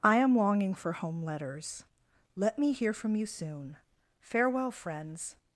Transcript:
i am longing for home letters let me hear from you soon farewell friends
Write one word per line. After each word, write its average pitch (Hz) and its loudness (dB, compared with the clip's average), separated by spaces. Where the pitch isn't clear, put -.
i 214 6
am 254 6
longing 202 4
for 170 -4
home 165 -6
letters 151 -8
let 202 0
me 294 2
hear 233 0
from 214 -2
you 214 -2
soon 151 -10
farewell 254 0
friends 156 -10